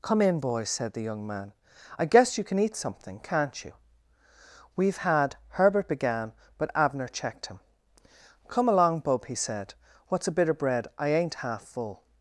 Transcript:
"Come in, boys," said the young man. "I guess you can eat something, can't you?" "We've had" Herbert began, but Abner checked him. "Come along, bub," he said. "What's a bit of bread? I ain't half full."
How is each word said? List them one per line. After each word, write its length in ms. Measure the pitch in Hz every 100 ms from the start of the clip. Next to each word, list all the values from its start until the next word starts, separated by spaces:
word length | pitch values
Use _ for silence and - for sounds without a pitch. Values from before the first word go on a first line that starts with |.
"Come 200 | - 214
in, 180 | 196 170
boys," 300 | 135 117 107
said 240 | - 113
the 80 | 117
young 260 | 110 107 104
man. 260 | 101 101 _ _ - - -
"I 80 | 165
guess 320 | 233 247 -
you 60 |
can 140 | 196 196
eat 180 | 214 -
something, 440 | 131 - - 98
can't 440 | - 165 147 -
you?" 100 | 76 - _ _ _ _ _ _ - - - -
"We've 220 | 190 -
had" 380 | 180 151 143 - -
Herbert 400 | - 196 202 -
began, 460 | 143 127 113 110 - _ -
but 140 | 156
Abner 320 | 151 147 139 123
checked 400 | - 120 - -
him. 140 | 92 _ _ _ _ _ - - _ -
"Come 220 | 240 247
along, 320 | 196 170 165
bub," 240 | 147 127
he 100 | -
said. 400 | 123 - 107 98 - _ - _
"What's 180 | 180 -
a 40 |
bit 180 | 165 160
of 100 | 151
bread? 280 | 135 123 - -
I 100 | 147
ain't 260 | 156 170
half 280 | - 127 107
full." 400 | - - 110 - _ _